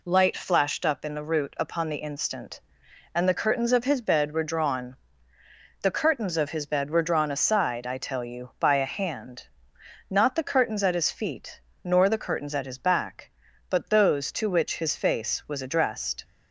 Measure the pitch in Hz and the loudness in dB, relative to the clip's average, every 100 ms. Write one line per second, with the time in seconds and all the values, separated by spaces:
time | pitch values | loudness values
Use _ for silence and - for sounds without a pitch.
0 | - 185 185 - - 170 147 - 160 143 | 2 4 4 0 2 2 2 0 -2 -2
1 | 151 151 151 160 139 - 151 170 160 151 | -4 -6 0 0 0 -4 -4 -2 -4 -4
2 | 151 143 - 127 113 - _ _ - - | -6 -6 -6 -8 -10 -16 _ _ -20 -20
3 | - 170 185 180 214 226 233 247 254 277 | -6 0 0 2 0 0 2 2 2 0
4 | 214 156 147 156 156 165 151 127 123 131 | 2 2 2 -2 -2 0 0 -2 -6 -14
5 | _ _ _ _ - - - _ 190 - | _ _ _ _ -20 -20 -20 _ -2 2
6 | 311 285 202 160 147 160 147 143 143 165 | 0 0 -2 -2 -2 -4 -4 -4 0 0
7 | 160 160 151 139 - 214 147 120 123 131 | 2 0 0 -2 0 2 2 -2 -6 -6
8 | - 131 120 123 123 _ 156 139 135 - | -4 -4 -4 -8 -12 _ 2 4 0 -2
9 | 190 120 113 120 - _ - _ - - | -4 -6 -10 -16 -18 _ -20 _ -20 -20
10 | _ 190 240 - - 269 - 214 196 175 | _ 2 4 2 0 2 2 2 0 0
11 | - - 202 127 - - _ _ 180 180 | -2 -4 -6 -6 -12 -20 _ _ 2 4
12 | 190 220 - 160 143 143 131 127 180 170 | 4 2 -2 -4 -2 -4 -4 -2 0 0
13 | 101 - - _ _ _ _ 180 - 214 | -2 -12 -20 _ _ _ _ -2 2 4
14 | 196 147 - - 214 180 151 - 160 - | 6 2 -2 -4 0 0 0 -4 -4 0
15 | 185 127 107 - - 143 131 165 127 110 | 0 0 -2 -6 -6 -8 -2 0 0 -2
16 | - - - _ _ | -8 -8 -12 _ _